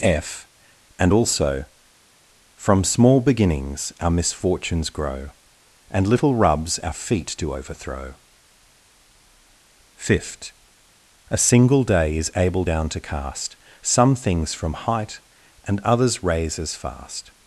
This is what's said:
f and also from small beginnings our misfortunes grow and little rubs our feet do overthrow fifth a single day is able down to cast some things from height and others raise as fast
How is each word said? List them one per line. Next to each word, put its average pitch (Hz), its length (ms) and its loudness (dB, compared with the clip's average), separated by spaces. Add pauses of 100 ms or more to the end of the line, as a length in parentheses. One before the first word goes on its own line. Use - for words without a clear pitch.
f - 460 -2 (500)
and 90 160 4
also 73 540 2 (880)
from 98 280 2
small 123 380 6
beginnings 87 800 0
our 85 100 0
misfortunes 85 800 -2
grow 69 400 -8 (600)
and 95 160 0
little 123 280 2
rubs 85 460 2
our 87 120 -6
feet - 460 -4
do 73 160 -6
overthrow 67 640 -12 (1800)
fifth - 580 -4 (800)
a - 60 -2
single 127 460 4
day 82 340 2
is 80 180 -4
able 92 300 0
down 80 280 0
to 80 100 -8
cast - 560 -10 (240)
some 127 340 4
things 87 400 -2
from 80 200 -6
height 113 440 -6 (460)
and 98 160 -2
others 120 420 0
raise 82 340 -2
as 80 180 -8
fast - 580 -14 (140)